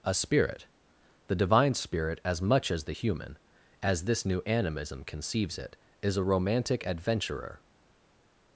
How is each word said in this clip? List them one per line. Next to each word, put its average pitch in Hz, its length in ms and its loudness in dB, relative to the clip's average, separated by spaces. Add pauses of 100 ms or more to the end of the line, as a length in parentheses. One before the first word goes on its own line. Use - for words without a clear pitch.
A 95 120 0
spirit, - 500 0 (600)
the 101 80 2
divine 110 400 6
spirit 80 500 -2
as 90 160 0
much 120 300 2
as 80 140 -2
the 80 80 -4
human, 78 460 -4 (440)
as 92 240 0
this 113 180 0
new 92 220 0
animism 78 580 -2
conceives 92 540 -4
it, - 180 -12 (260)
is 98 140 0
a 98 80 0
romantic 98 640 2
adventurer. 87 760 -4 (920)